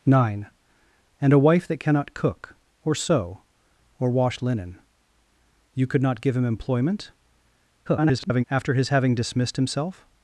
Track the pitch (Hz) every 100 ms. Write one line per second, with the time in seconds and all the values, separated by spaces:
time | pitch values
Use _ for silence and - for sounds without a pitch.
0 | - 131 117 101 104 _ _ _ _ _
1 | _ _ 139 143 147 175 - 156 - 147
2 | 143 - 143 92 - _ _ _ 156 147
3 | - 147 87 95 _ _ _ _ _ _
4 | 127 123 123 - 123 120 90 87 _ _
5 | _ _ _ _ _ _ _ - 131 135
6 | 131 120 139 127 123 110 - 123 139 202
7 | - _ _ _ _ _ _ _ - -
8 | 156 127 - 131 120 135 - 127 127 139
9 | 127 120 113 123 123 - 131 - 165 -
10 | _ _